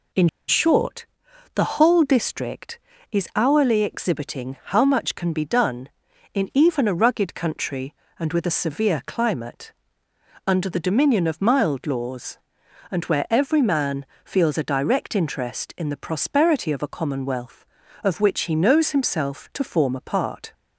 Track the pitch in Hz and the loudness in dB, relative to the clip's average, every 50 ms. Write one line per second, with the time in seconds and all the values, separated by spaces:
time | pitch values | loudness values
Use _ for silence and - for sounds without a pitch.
0 | _ _ _ - 180 160 _ _ _ - - - - 330 311 - - - _ - | _ _ _ 2 2 2 _ _ _ -2 -2 0 2 4 2 2 2 -2 _ -12
1 | - _ _ _ _ _ - - - _ _ - - - - - 302 330 349 349 | -20 _ _ _ _ _ -20 -20 -20 _ _ -2 -2 -2 4 4 4 6 6 4
2 | 302 - 277 240 - - - - 127 117 123 - - - - - _ _ _ _ | 4 4 4 2 2 -2 -6 -6 -6 -6 -8 -10 -14 -18 -18 -18 _ _ _ _
3 | - _ - 202 185 - _ 214 226 269 294 302 285 247 226 214 214 190 - - | -14 _ -4 -2 -2 0 _ 0 2 4 4 4 2 2 2 0 0 -2 -4 -6
4 | - 185 160 - 143 - - 139 123 127 135 - _ - - 208 269 277 277 208 | -2 -2 -2 -2 -4 -8 -8 -8 -8 -8 -10 -12 _ -2 0 2 2 4 2 0
5 | - - - - 170 175 156 156 151 147 233 247 220 139 120 120 131 - _ _ | -2 -4 -8 -4 -4 -2 -2 -2 -2 0 2 2 2 0 -2 -6 -10 -14 _ _
6 | _ _ _ _ _ _ _ 202 190 - _ 262 311 349 - - 233 214 180 170 | _ _ _ _ _ _ _ -4 -4 0 _ 4 4 4 4 2 0 0 2 2
7 | 214 247 240 - 202 180 - - - 160 151 - - - 143 131 131 139 _ _ | 2 0 2 0 -4 -4 -4 -4 -4 -4 -4 -4 -8 -6 -6 -6 -8 -8 _ _
8 | _ _ _ _ 165 156 170 170 - 175 - - - 165 - - 220 214 165 131 | _ _ _ _ -4 -2 -2 -2 -2 -2 -4 -2 -4 -4 -2 0 0 0 0 0
9 | - - - - 233 233 180 123 117 117 - _ - - _ _ _ _ _ _ | -4 -8 -4 -2 -2 0 -2 -4 -6 -10 -12 _ -20 -20 _ _ _ _ _ _
10 | _ _ _ _ _ _ _ - _ - 190 185 170 190 175 180 - 185 196 240 | _ _ _ _ _ _ _ -6 _ 0 0 2 0 0 -4 -2 -2 2 2 4
11 | 294 294 247 196 170 165 156 _ 190 214 262 285 226 160 143 127 - 147 135 120 | 4 4 4 2 2 0 -2 _ 0 2 2 2 2 0 -2 -2 -2 -2 -2 -2
12 | 120 123 131 123 - - - _ _ _ _ _ _ _ _ - - - 202 175 | -4 -6 -8 -10 -12 -14 -16 _ _ _ _ _ _ _ _ -20 -12 -6 -4 -4
13 | - - 160 143 - - 220 247 285 - 311 302 262 208 170 151 143 139 139 139 | 0 0 0 0 0 2 0 0 2 2 2 2 2 2 2 0 0 -2 -2 -4
14 | 143 _ _ _ _ - - 190 170 156 143 - 143 - 143 135 139 165 247 - | -6 _ _ _ _ -2 0 2 2 2 0 -2 -2 -2 -2 0 2 2 0 0
15 | _ - - 202 170 147 - - 127 120 - - - - - - 156 147 143 - | _ -2 -2 -2 -2 -2 -2 -6 -6 -6 -6 -10 -12 -12 -8 -8 -6 -6 -6 -8
16 | - - 165 - - - - 277 311 349 320 - - 156 147 131 147 - - - | -6 -8 -6 -6 -6 -2 0 2 4 4 2 0 0 -4 -2 -2 -4 -6 -4 -4
17 | 165 147 139 135 135 135 131 123 123 - - _ _ _ _ _ _ _ - - | -4 -4 -2 -4 -2 -2 -4 -4 -4 -8 -18 _ _ _ _ _ _ _ -20 -4
18 | - 196 170 - 202 202 - - - - 160 160 165 214 285 320 311 - - 277 | -2 -2 0 2 0 0 0 0 -4 -2 0 2 4 4 4 4 2 2 0 -2
19 | - - - 160 143 139 143 - - - _ - 277 - - 170 143 127 127 127 | -2 0 -2 -2 -2 -2 -4 -8 -14 -16 _ -8 -8 -2 0 0 2 2 -2 -6
20 | _ - - 190 139 113 - - - - _ _ _ _ _ | _ -4 -2 -2 -2 -2 -6 -10 -16 -20 _ _ _ _ _